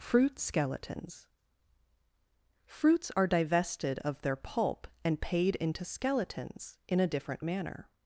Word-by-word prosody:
Fruit 260 +3 +4
Skeletons. - - -3 1.4
Fruits 325 +3 +3
are 190 0 +5
divested 170 -5 +1
of 145 0 -4
their 135 -1 0
pulp 215 - -2 0.2
and 160 -2 +1
paid 180 +2 +1
into 160 +3 -2
skeletons 255 +2 -3
in 185 -1 +3
a 185 - +4
different 140 -1 -4
manner. 175 +2 -5
175 Hz, 120 wpm, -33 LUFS, 155-195 Hz, 1.4 s, are